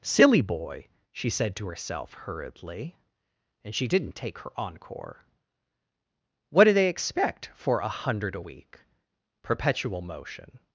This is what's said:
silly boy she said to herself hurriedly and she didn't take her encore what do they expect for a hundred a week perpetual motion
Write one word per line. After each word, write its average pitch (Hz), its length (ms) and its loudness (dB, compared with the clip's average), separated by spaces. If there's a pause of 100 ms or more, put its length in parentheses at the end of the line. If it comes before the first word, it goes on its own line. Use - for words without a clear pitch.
silly 233 400 8
boy 80 460 -4 (240)
she - 180 -4
said 110 260 -2
to 104 120 -6
herself 85 480 -8
hurriedly 85 840 -10 (680)
and 107 100 -10
she 127 120 -2
didn't 160 280 0
take - 240 -10
her - 180 -12
encore - 680 -10 (1200)
what 180 160 8
do 214 80 8
they 190 160 4
expect - 640 -4
for - 280 0
a 107 80 -4
hundred 107 460 -4
a 82 60 -6
week 78 420 -14 (640)
perpetual 113 600 -2
motion - 560 -14 (160)